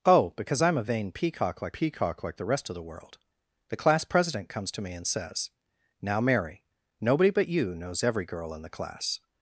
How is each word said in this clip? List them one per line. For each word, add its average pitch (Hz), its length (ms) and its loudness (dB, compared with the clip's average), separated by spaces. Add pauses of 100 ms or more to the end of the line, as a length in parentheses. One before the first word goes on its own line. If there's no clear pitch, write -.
"Oh, 147 300 6
because 127 280 0
I'm 170 140 4
a 113 60 -2
vain 107 280 -2
peacock 113 500 -2
like 90 140 -6
peacock 101 540 -2
like - 140 -6
the - 80 -8
rest 127 260 -2
of 92 40 -6
the 87 80 -8
world. 82 360 -14 (500)
The - 80 -6
class 156 280 4
president 156 440 0
comes 101 240 -6
to - 80 -8
me 92 120 -6
and 87 140 -8
says, - 440 -6 (500)
'Now 101 200 0
Mary, 113 440 0 (360)
nobody 147 300 6
but 196 180 0
you 127 260 0
knows 87 300 -4
every 113 200 0
girl 82 300 -6
in 78 80 -10
the 85 80 -12
class. - 480 -8 (240)